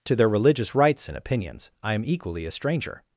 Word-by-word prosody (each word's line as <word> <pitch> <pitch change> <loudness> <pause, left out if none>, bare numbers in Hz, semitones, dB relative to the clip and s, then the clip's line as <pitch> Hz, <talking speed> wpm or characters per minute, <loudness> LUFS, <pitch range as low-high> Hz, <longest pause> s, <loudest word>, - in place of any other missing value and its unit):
To 130 - +2
their 115 -2 +5
religious 115 +3 +3
rites 145 +2 +4
and - - -10
opinions 115 -10 -5
I 110 +1 -1
am 105 +1 -3
equally 90 - -4
a 80 - -7
stranger. - - -3
115 Hz, 210 wpm, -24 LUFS, 105-140 Hz, -, their